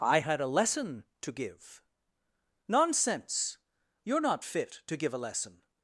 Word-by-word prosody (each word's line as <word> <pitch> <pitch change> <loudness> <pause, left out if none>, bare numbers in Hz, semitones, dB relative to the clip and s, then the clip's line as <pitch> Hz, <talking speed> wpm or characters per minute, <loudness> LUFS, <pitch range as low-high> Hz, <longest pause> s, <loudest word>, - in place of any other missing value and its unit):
"I 155 - +6
had 155 -1 +1
a 135 - 0
lesson 220 - +1 0.2
to - - -6
give." - - -10 0.8
"Nonsense! 315 -2 +3 0.5
You're 285 +9 +2
not 295 - +1
fit 465 -3 -4
to 160 - -4
give 150 -2 -1
a - - -2
lesson. 105 -6 -5
160 Hz, 145 wpm, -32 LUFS, -, 0.8 s, I